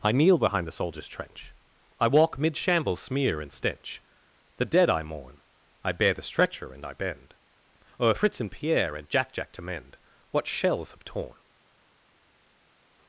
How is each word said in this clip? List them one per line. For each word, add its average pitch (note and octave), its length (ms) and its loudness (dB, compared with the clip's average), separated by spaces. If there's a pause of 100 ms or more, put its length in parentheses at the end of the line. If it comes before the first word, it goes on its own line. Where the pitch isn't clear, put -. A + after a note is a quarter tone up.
I G#2+ 80 4
kneel D#3 280 6
behind F#2+ 280 2
the D#2+ 40 -6
soldier's D#2+ 360 -6
trench, - 460 -12 (460)
I A#2 80 4
walk D3 320 4
'mid C#3 180 0
shambles' D3 440 0
smear B2+ 380 0
and D2 120 -8
stench, - 500 -6 (560)
The A#2+ 80 0
dead D#3+ 240 4
I E2 140 2
mourn; D2 380 -10 (420)
I F#2 80 0
bear F#2 240 4
the - 120 -8
stretcher - 460 0
and C#2 100 -14
I C#2+ 100 -8
bend - 420 -8 (640)
O'er A#2 160 4
Fritz - 260 0
and G#2+ 100 -2
Pierre A#2 460 0
and D2+ 140 -10
Jack C3 240 0
Jack D#2 200 -6
to - 80 -12
mend F2 360 -10 (340)
What D3 160 0
shells G2+ 460 -2
have - 100 -20
torn. D2+ 320 -8 (1700)